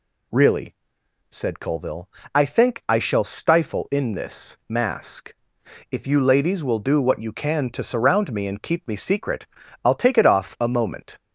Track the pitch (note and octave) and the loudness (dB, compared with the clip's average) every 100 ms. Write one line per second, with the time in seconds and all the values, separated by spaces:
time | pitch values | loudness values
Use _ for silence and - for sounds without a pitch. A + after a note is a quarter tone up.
0 | _ _ _ A#2+ C#3 E2+ C2 _ _ _ | _ _ _ 4 4 4 -6 _ _ _
1 | _ _ _ - G2+ E2 F2+ E2 E2 E2 | _ _ _ -6 -6 -4 -6 -6 -6 -10
2 | F#2 - - C#3+ D3 - B3 - - A#2 | -12 -20 -2 0 2 2 2 0 0 0
3 | - B2 G#2 - - E3+ D3 F#2 - C#3+ | 2 0 0 -2 2 2 2 -4 -2 -2
4 | B2+ F#2 B1 - - - _ A2+ G#2+ - | -2 -4 -6 -8 -12 -14 _ -2 -2 -6
5 | - - - - _ _ - - - A#2 | -10 -12 -12 -20 _ _ -20 -20 -8 -8
6 | C3+ C#3+ C3 C3+ D3 F#3+ C#3 A2+ A2+ D3 | 0 2 4 4 2 -2 -2 -2 2 2
7 | B2+ - A2+ - D3 D#3+ B2+ - A#2 A#2+ | 2 0 -4 -6 -4 -2 -4 -6 -6 0
8 | B2+ F#3+ G3 G#2+ G2 G2 - E3+ - G#2+ | 2 2 -2 -4 -4 -6 -4 -6 -4 -6
9 | - G#3 - C#2 - _ - - B2 C3+ | -2 -2 -2 -6 -8 _ -20 -2 0 2
10 | B3+ A#3 D#3 G2 - - A#2+ B2 G#2+ - | 2 4 4 4 0 -4 -2 0 -2 -6
11 | - - _ | -14 -20 _